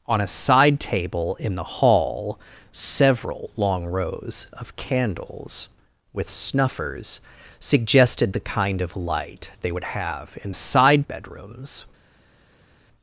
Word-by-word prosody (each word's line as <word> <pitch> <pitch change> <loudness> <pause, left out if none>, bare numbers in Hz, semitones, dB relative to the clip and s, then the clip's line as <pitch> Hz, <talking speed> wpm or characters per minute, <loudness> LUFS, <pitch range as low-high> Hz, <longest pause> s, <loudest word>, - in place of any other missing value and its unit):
On 115 -2 0
a 100 - -3
side 140 +8 +5
table 90 - -4
in 100 -4 -5
the - - -10
hall, - - +1 0.3
several 135 -5 +4
long 95 -4 -2
rows 90 0 -4
of - - -16
candles, 125 -9 -5 0.4
with - - -8
snuffers, 135 -1 -1 0.4
suggested 125 -5 +4
the - - -4
kind 95 -2 -4
of 90 +1 -7
light 85 -3 -6
they 90 - -5
would 90 +1 -7
have - - -8
in 100 - -10
side 135 - +5
bedrooms. 125 0 -6
100 Hz, 115 wpm, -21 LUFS, 90-130 Hz, 0.4 s, side